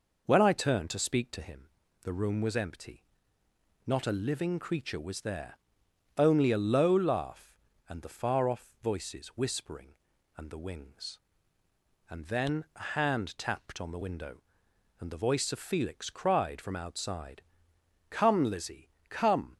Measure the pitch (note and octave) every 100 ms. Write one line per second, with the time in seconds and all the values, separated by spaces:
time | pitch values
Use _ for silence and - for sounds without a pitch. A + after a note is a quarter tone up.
0 | _ _ - D3+ G#3 E3+ C#3+ A#2 D#2+ G2+
1 | - B2 A#2+ - E2 C#2 C#2 _ _ _
2 | - F2+ G#2 G#2 A2 A2+ F#2+ - - -
3 | _ _ _ _ _ _ _ _ - C3
4 | A#2+ G2+ A2 D3 F3 F3 - E3 - E2
5 | D#2 F#2+ A2 F2+ C2 - _ _ _ _
6 | _ - D#3 D#3 C3 G#2+ G#2 B2+ E3+ F#3
7 | F3 A2 C2+ - - _ _ _ _ E2+
8 | - - A#2+ C3 B2+ A#2+ - _ A#2 G2+
9 | - - - - B2+ - - C#2+ C2+ _
10 | _ _ _ - D#2 D#2+ F2+ E2+ C2+ C2+
11 | - - _ _ _ _ _ _ _ _
12 | _ E2 D#2+ A#2 C3+ D3+ - - - D3+
13 | D3 B2+ F#2 - - G2 - - E2+ F2
14 | F#2+ F2 D2 B1 _ _ _ _ _ _
15 | F2 E2 A2+ C#3 - - - F#3 G2+ -
16 | - - F#3 F3+ E2+ C#2+ - F#2 E2+ -
17 | - F2 C#2+ C2+ _ _ _ _ _ _
18 | _ - A3 G3+ B2+ F#2 - C#2+ _ _
19 | _ - A3+ E3+ C2